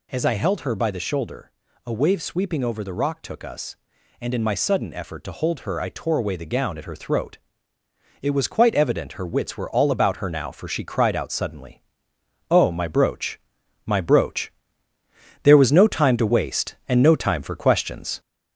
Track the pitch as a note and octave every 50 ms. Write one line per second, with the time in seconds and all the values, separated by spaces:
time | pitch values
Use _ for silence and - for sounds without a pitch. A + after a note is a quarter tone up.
0 | _ _ - B2+ A#2+ C#3+ A2+ G2 A2+ F3 G3+ - - C#3 A2+ G2 A#2 A2 F#2 F2+
1 | - - D3 C#3 B2 E2 C#2+ A#1 - _ _ _ _ _ _ _ _ B2 A#2 G#2+
2 | C3+ E3+ G3 E3+ - - - F3 G3 F3+ E3+ C#3+ B2+ A#2+ A2 G#2+ G2+ F#2+ F2+ F#2+
3 | C3 D#3 D#3+ _ - - D#2+ - - C#2 B1 - - - - _ _ _ _ _
4 | _ _ _ _ A#2+ A#2+ B2 A#2 A2 A2 G2+ - - - G3+ F3+ A#2+ F2 - F2
5 | E2+ - - F2 - - - - D3+ E3+ E3+ C3+ - G#2+ F2+ D#2 E2 F#2+ - -
6 | - E3 D#3+ C#3 G#2+ G#2 F#2+ D#2+ E2 D#2 A2+ C3 C3+ G2+ E2 D#2 D2+ - D2+ -
7 | - - D3+ A2+ C2 - - _ _ _ _ _ _ _ _ _ _ _ _ _
8 | _ _ _ _ - C#3+ C#3 C#3 C3 - - - A#3+ A#3+ - C#3+ D3+ C3 A2 E2
9 | D2 B1+ - - F#2+ F2 F2 - E2+ - - - F#2 - - A#2+ C#3+ C#3+ C3 G2
10 | A2+ G2+ F#2 - G2+ F2+ D#2+ D#2 D2 C#2 - - - - - - F#2 - - -
11 | B2 A2 F#2 E2 C#2+ - - - F#2+ D#2+ D2+ C#2+ C2 A#1+ - _ _ _ _ _
12 | _ _ _ _ _ _ _ _ _ _ E3+ F3+ D3 F#2+ E2+ F2 F2 E2 - C3+
13 | C#3 E2+ B1 - - - - _ _ _ _ _ _ _ _ _ _ G#2 G#2+ G2
14 | F2 F2 C#3+ C3+ F2+ - - - - - _ _ _ _ _ _ _ _ _ _
15 | _ _ _ _ - - _ _ _ C#3+ D3 C#3+ C#3 A#2+ C#3 E3 G#3+ A3 - -
16 | D#3 C3+ B2 A#2 A#2+ G#2 A#2+ A2 D#2+ C2+ - - - - - _ _ - B2+ B2
17 | B2+ D#3 D#3+ C#3+ - G#2+ F2 D2 C#2 - E2+ - - C3+ A#2 - - - C2 G#1+
18 | G1+ - - - _ _ _ _ _ _ _